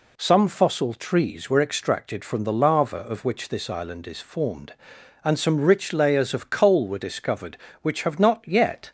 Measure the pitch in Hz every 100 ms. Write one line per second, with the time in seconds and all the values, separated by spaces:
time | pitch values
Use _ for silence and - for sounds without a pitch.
0 | _ - - 180 202 - 180 - 127 107
1 | - 175 113 80 - 135 147 - - 113
2 | - 104 - 113 107 110 147 156 131 87
3 | 113 110 131 110 - 107 - 87 85 87
4 | 85 80 - 170 139 76 71 - - -
5 | - _ 156 151 170 156 147 196 - 156
6 | 147 143 131 123 - - 202 180 101 98
7 | 95 - - 104 87 - - - 156 151
8 | 170 151 208 226 - 196 131 - -